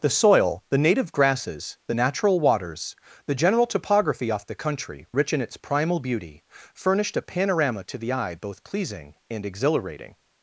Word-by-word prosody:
The 145 - +2
soil, 205 - +5
the 135 - +3
native 175 - +3
grasses, 135 - 0
the - - -3
natural 145 - +2
waters, 90 - 0 0.3
the 145 - -1
general 200 - +4
topography 205 - +1
off 100 -1 -3
the - - -8
country, 150 -3 -6
rich 145 +4 0
in 150 - +1
its 120 - -6
primal 160 +5 0
beauty, 110 - -6 0.3
furnished 195 +3 0
a - - 0
panorama 160 - 0
to - - -10
the 115 +3 -4
eye 90 -10 -3
both 100 +2 -10
pleasing 85 - -7
and 110 -3 -7
exhilarating. 110 +11 -2
140 Hz, 165 wpm, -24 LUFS, 110-175 Hz, 0.3 s, soil